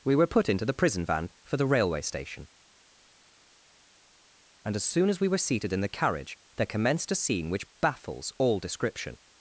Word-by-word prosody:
We 135 +1 +4
were 165 +3 +6
put 220 +3 +2
into 95 - +2
the 135 - +1
prison 90 -9 +1
van 85 +2 -2
for 145 - -3
the 140 -1 +2
railway 90 - +2
station; - - -7 2.2
and 105 0 -2
as 105 - -1
soon 180 +3 +3
as 200 -2 0
we 195 - +4
were 190 -1 +2
seated 105 -7 -1
in 95 - 0
the 100 - 0
carriage - - -2 0.2
there - - +2
commenced 125 - 0
a - - +2
scene 85 - 0
which 95 +2 -3
baffles - - -2
all 120 -7 +3
description. - - -4
120 Hz, 185 wpm, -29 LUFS, -, 2.2 s, were